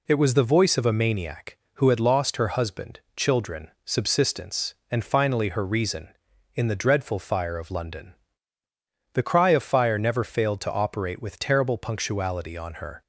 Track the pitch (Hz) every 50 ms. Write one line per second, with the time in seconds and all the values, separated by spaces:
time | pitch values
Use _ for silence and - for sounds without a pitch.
0 | _ - 151 143 151 135 120 143 123 113 147 175 190 180 - - 117 120 110 110
1 | 113 113 110 95 87 78 73 - - - - _ _ _ _ - 135 131 123 110
2 | 113 120 131 139 135 - - - 117 107 - 131 123 104 - - - - - -
3 | _ _ _ - - - 131 123 104 - 82 78 82 - _ _ _ - - 123
4 | 104 - - - 135 - - - - 92 - - - - - _ _ _ 123 117
5 | - - - 139 139 139 131 113 107 98 85 110 98 92 107 113 113 101 - 80
6 | 80 - _ _ _ _ _ _ _ _ _ - 120 113 104 92 - 127 143 147
7 | - - 110 95 - - 104 95 90 85 85 82 82 - 95 87 85 82 80 71
8 | - 92 - _ _ _ _ _ _ _ _ _ _ _ _ _ _ _ _ _
9 | _ _ _ 131 120 - - 170 180 185 165 139 - - - 131 123 117 110 104
10 | 107 117 117 123 110 - - 120 110 107 104 98 - 87 - 104 104 107 - 104
11 | 95 90 90 - - 101 - - - - 139 139 131 127 123 107 - - 113 101
12 | - - 107 101 95 92 90 87 82 82 82 85 82 85 80 - 80 76 - -
13 | _